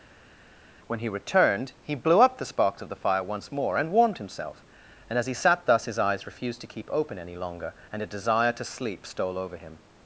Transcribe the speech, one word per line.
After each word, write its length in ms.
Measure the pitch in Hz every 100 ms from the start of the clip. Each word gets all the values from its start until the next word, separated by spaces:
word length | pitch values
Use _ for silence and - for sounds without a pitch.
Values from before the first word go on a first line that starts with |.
| - - - - - - - - -
When 100 | 117
he 100 | 113
returned 680 | 101 - 190 143 101 135 -
he 140 | -
blew 260 | 143 160 180
up 180 | 254 -
the 80 | 131
sparks 360 | - 101 -
of 60 | 92
the 100 | 95
fire 240 | 104 95
once 300 | 95 104 -
more, 240 | 143 117 95
and 160 | 160
warmed 260 | 208 233 185
himself. 480 | 98 - 73 - - - - - -
And 80 | 117
as 120 | 120
he 60 |
sat 320 | 123 180 175 -
thus 180 | 113
his 120 | - 107
eyes 300 | 101 101 -
refused 340 | - 123 117
to 100 | -
keep 180 | 117 -
open 300 | 151 151 95
any 160 | 87 87
longer, 400 | 90 87 82 - -
and 100 | 107
a 40 | 104
desire 460 | 101 104 113 117
to 100 | 117
sleep 420 | 123 - 120 90 -
stole 320 | - 92 92
over 180 | 92 85
him. 220 | 82 80 - -